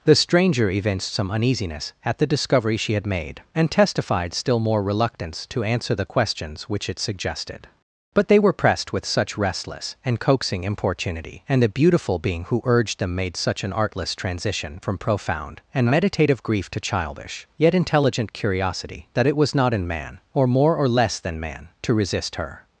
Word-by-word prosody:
The 155 -1 +8
stranger 175 - +4
evinced 100 -1 -2
some 100 -4 -1
uneasiness 110 - -2
at - - -2
the 150 - +3
discovery 130 -6 +2
she 110 - -1
had 105 0 -1
made, 90 -10 -5
and 160 0 +2
testified 90 - +2
still 125 -4 +1
more 110 -1 +1
reluctance 100 -4 -2
to - - -3
answer 120 +3 -1
the 100 -4 -4
questions 75 0 -2
which 105 -1 -5
it 95 - -6
suggested; 95 0 -5 0.5
but 205 -2 +4
they 210 0 +8
were 205 -2 +6
pressed - - +1
with - - -4
such - - 0
restless - - -4
and 120 -3 -1
coaxing 120 - +1
importunity, 95 -4 -4
and 135 -3 +3
the 120 - +5
beautiful 150 - +3
being 85 0 -4
who 120 +3 -1
urged 120 -4 +2
them 90 - -3
made 90 -1 -4
such - - -1
an - - -4
artless - - -2
transition 90 -2 -5
from - - -4
profound - - -4
and 125 - +1
meditative 150 - +3
grief 105 -5 -2
to - - -5
childish, - - -5
yet 165 +3 +5
intelligent 145 - +2
curiosity, 95 -4 -3
that 120 - +3
it 150 0 +2
was 150 -5 +3
not 125 -3 +3
in 100 -7 -1
man, 80 -5 -7
or 135 -2 +4
more 140 +6 +4
or 145 -4 +2
less 120 -4 +2
than 85 -4 -6
man, 80 -2 -9 0.2
to 125 - +2
resist 105 -5 -1
her. - - -8
110 Hz, 185 wpm, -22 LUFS, 95-140 Hz, 0.5 s, The